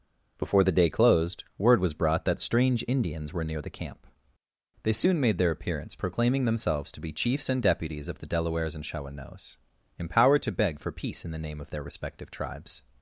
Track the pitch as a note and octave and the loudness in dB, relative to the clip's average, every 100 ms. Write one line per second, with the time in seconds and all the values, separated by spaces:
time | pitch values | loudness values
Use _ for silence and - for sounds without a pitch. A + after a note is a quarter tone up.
0 | _ _ _ _ - G2 F2+ E2+ E2+ - | _ _ _ _ 2 4 6 6 4 6
1 | A#2+ F2 E2+ - - - G#2+ A#2 F2 D2+ | 6 6 2 -4 -16 0 4 4 2 2
2 | D#2 E2 - F2 - A#2+ C3 A#2+ - C3+ | 2 2 0 0 0 2 2 0 0 0
3 | F#2 D#2 D2+ E2+ D#2+ D#2 - - D2+ - | 0 -4 -4 -4 -2 -4 -6 -8 -10 -12
4 | - _ _ _ _ _ _ _ A2 A2 | -20 _ _ _ _ _ _ _ -2 2
5 | F#3 E3+ B2 F2+ F2 D#2 - D#2 D2+ - | 2 4 2 4 2 2 -2 -4 -6 -6
6 | F#2 G2+ A#2+ C3+ A#2+ A2 - D2+ D2 - | -4 0 0 2 0 0 0 -2 -4 -8
7 | D#2+ - A#2+ C3+ - C3 G#2 E2+ D#2 D2 | -8 -4 -2 0 0 2 2 2 -2 -6
8 | D2+ D#2+ - E2 E2 E2 D#2+ D#2+ D2 D#2 | -6 -8 -4 -2 0 0 -2 -4 -8 -8
9 | C#2 C#2+ C2+ - - - _ _ _ - | -8 -10 -12 -14 -18 -20 _ _ _ -10
10 | F2 - B2+ D3 - F#2+ G2+ D2 F2 - | -2 2 4 4 0 0 -2 -2 -8 -6
11 | A#2+ - E2+ D#2+ D#2 D2+ C#2+ D2+ C#2+ - | -6 -6 -6 -6 -6 -8 -8 -8 -8 -8
12 | D2 - C#2+ - C#2 C#2 - - _ _ | -10 -10 -14 -8 -8 -8 -12 -14 _ _